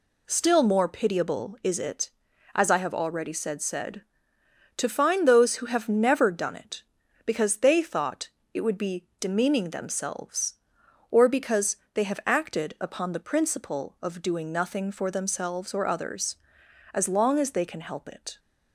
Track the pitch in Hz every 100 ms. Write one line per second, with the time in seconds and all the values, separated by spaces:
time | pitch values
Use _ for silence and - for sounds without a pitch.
0 | _ _ - - 339 339 233 196 175 -
1 | 214 185 170 123 110 202 185 165 147 -
2 | - _ _ _ - - 196 180 180 -
3 | 160 165 156 156 160 151 - 143 - 208
4 | _ _ _ _ _ _ _ - 240 254
5 | 294 381 294 240 240 - 240 240 226 214
6 | 233 285 220 170 135 101 - - _ _
7 | _ _ - 226 214 - 262 339 320 165
8 | 143 - - _ _ 185 214 202 202 180
9 | _ _ 190 196 262 285 175 151 - -
10 | 143 - - - - _ _ _ _ _
11 | _ 226 247 262 262 214 202 - _ -
12 | 202 202 - 269 - 165 156 - 185 -
13 | 180 170 - 302 311 - - 143 - _
14 | 180 175 180 170 160 165 180 196 196 -
15 | 190 190 190 - 180 180 190 196 196 170
16 | - 190 - - _ _ _ - - -
17 | 196 190 240 294 277 180 175 160 160 143
18 | - - - - _ _ _